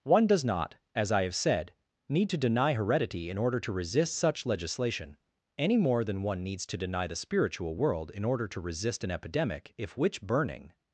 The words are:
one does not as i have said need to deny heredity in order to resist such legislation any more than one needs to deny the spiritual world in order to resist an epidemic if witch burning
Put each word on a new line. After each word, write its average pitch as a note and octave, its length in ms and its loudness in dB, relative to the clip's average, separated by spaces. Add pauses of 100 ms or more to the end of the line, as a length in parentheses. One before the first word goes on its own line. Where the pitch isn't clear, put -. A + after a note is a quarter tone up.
one G3 220 6
does G3+ 180 4
not F#2 340 0 (180)
as G#2+ 160 2
i G2+ 100 4
have F#2 140 0
said F#2+ 380 0 (360)
need F#3+ 220 2
to E3+ 80 -2
deny B2+ 340 2
heredity G#2+ 560 0
in F#2+ 80 -4
order A#2+ 240 0
to A2+ 120 -6
resist F#2 440 0
such - 300 0
legislation F2 720 -4 (400)
any F#3 180 2
more B2 300 4
than G2 160 -2
one G2 200 -2
needs F#2+ 260 -6
to G2+ 100 -6
deny F2+ 280 -2
the D#2+ 100 -6
spiritual F#2 600 -2
world F2+ 360 0
in G2+ 120 -4
order A#2 240 0
to F#2 140 -8
resist F2 420 -4
an F#2 60 -2
epidemic F2 680 -4
if - 220 -8
witch D#3+ 240 -2
burning G2 500 -2 (220)